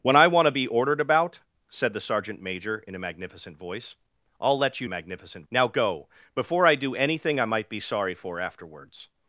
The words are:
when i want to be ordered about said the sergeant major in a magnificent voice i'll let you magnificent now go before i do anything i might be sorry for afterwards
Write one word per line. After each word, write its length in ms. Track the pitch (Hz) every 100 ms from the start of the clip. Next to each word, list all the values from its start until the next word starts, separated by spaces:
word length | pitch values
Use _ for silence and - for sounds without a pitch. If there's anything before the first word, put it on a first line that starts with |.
when 120 | 127
i 120 | 143 170
want 180 | 170
to 60 | 156
be 160 | 135 127
ordered 340 | 117 131 147
about 380 | 147 156 170 - _ _ _
said 240 | - 123
the 60 | 104
sergeant 420 | - 107 101 104
major 420 | 95 92 104 107
in 100 | -
a 40 | 92
magnificent 580 | 90 82 90 87 98 78
voice 380 | 90 104 - - _ _ _ _
i'll 180 | 131 139
let 220 | 135 -
you 80 | 123
magnificent 580 | 90 82 87 87 90 78
now 180 | 123 123
go 400 | 139 110 80 - _ _
before 320 | - 123 175 170
i 80 | 143
do 180 | 135
anything 440 | 120 139 160 160 143
i 60 |
might 240 | 113 110 104
be 120 | 107
sorry 340 | - 107 95
for 260 | 90 95 85
afterwards 720 | 90 - 85 76 67 - - _